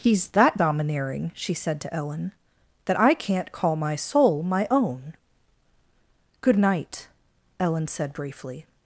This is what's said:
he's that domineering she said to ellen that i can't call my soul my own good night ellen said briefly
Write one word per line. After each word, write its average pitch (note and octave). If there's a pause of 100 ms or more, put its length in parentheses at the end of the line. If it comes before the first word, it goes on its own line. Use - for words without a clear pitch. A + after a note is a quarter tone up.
he's G#3+
that G#3
domineering D3+
she -
said D3+
to -
ellen D#3+ (540)
that -
i B3+
can't F#3
call D#3+
my D3+
soul F3+
my F#3
own D#3 (1300)
good A3+
night G3 (500)
ellen D#3+
said C#3+
briefly C#3 (180)